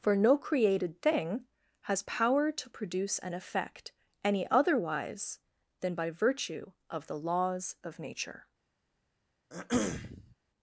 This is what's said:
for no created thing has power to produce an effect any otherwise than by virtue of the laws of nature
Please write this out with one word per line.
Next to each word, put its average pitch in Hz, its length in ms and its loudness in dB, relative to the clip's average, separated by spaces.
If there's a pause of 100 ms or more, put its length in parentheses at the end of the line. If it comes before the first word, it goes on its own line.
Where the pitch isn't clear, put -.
for 202 140 4
no 214 200 8
created 196 680 2
thing 233 420 0 (360)
has - 220 -2
power 285 520 2
to - 160 -10
produce 190 500 -4
an 180 140 -6
effect - 580 -6 (320)
any 202 260 0
otherwise 202 920 2 (400)
than 180 140 -2
by 165 160 -2
virtue 196 600 -2 (180)
of 156 180 -8
the 151 120 -6
laws 180 640 -2
of 170 160 -10
nature - 500 -10 (2250)